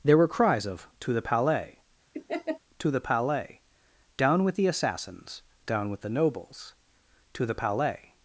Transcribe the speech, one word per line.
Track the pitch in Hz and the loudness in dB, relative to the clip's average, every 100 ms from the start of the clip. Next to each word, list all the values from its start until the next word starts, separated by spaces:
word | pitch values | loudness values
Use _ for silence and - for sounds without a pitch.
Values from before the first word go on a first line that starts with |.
There | 143 156 | 6 6
were | 165 | 6
cries | - 226 117 | 4 2 2
of | 101 90 - _ | -2 -8 -12 _
"To | - | -2
the | 117 | -2
Palais! | - 117 135 135 82 - _ _ _ - - 330 - 320 _ _ | 0 2 2 0 -4 -16 _ _ _ -18 -8 -8 -6 -10 _ _
To | 156 | -2
the | 131 | -2
Palais! | - 120 127 143 - - _ _ _ _ _ - | 0 0 0 -2 -6 -18 _ _ _ _ _ 0
Down | 135 175 | 2 4
with | 190 185 | 2 2
the | 190 | 0
assassins! | - 123 87 - 90 - - _ _ - | 0 -2 -4 -12 -16 -16 -20 _ _ -4
Down | 110 104 | -2 -2
with | 101 | -6
the | 107 | -4
nobles! | 120 160 120 87 - - _ _ _ _ _ _ | 0 0 0 -14 -20 -20 _ _ _ _ _ _
To | - 117 | -4 -4
the | |
Palais!" | 110 113 107 147 92 - _ | -2 -2 0 -2 -4 -16 _